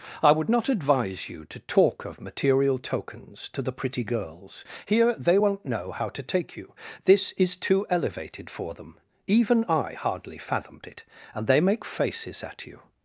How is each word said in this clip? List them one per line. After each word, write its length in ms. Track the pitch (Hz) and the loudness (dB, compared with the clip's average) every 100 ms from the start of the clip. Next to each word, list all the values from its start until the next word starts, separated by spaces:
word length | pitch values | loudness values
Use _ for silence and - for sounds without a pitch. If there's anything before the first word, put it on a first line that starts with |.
| - - | -16 4
I 80 | 156 | 4
would 180 | 156 160 | 6 2
not 200 | 240 226 | 0 2
advise 600 | 226 139 135 101 92 - | 0 4 4 2 -4 -10
you 160 | 85 | -12
to 140 | 78 120 | -12 -14
talk 460 | - - 156 - | 2 4 4 2
of 160 | 95 - | -12 -10
material 580 | 95 - 139 135 139 131 | -10 0 2 4 2 0
tokens 720 | - 117 - - - 101 - | -2 -4 -4 -14 -16 -14 -10
to 120 | - | -6
the 120 | 127 | -6
pretty 300 | 127 127 127 | -4 -4 -4
girls 640 | 104 117 85 82 98 - - - | -2 -2 -4 -10 -16 -18 -16 -18
here; 280 | - 220 233 | -2 2 2
they 240 | 220 127 196 | 2 4 4
won't 300 | 202 196 139 | 4 0 -4
know 260 | 107 90 | -4 -4
how 160 | - 110 | -4 -4
to 140 | - | -4
take 320 | 131 185 - - | -2 -2 -2 -12
you! 180 | 95 - - - | -16 -16 -18 -4
This 300 | - 196 - - | 4 4 4 0
is 220 | 180 - | 0 0
too 280 | - 190 202 | 2 2 2
elevated 600 | 175 127 90 76 - 90 | 0 0 -4 -10 -12 -12
for 240 | - 87 | -8 -8
them; 240 | 78 82 - _ _ - | -8 -14 -18 _ _ 2
even 380 | 220 220 233 | 2 6 2
I 320 | 220 160 85 | 4 0 0
hardly 420 | 80 120 92 - 80 | -4 -4 -4 -8 -14
fathomed 500 | - 120 - - - | -4 -4 -4 -18 -18
it, 200 | - - - - | -18 -20 -20 -10
and 120 | 110 110 | -6 2
they 160 | 135 | 4
make 240 | 185 226 - | 4 0 -4
faces 580 | - 127 - - - | -2 -2 -2 -10 -10
at 220 | 78 - - | -12 -12 -16
you." 160 | - _ _ | -16 _ _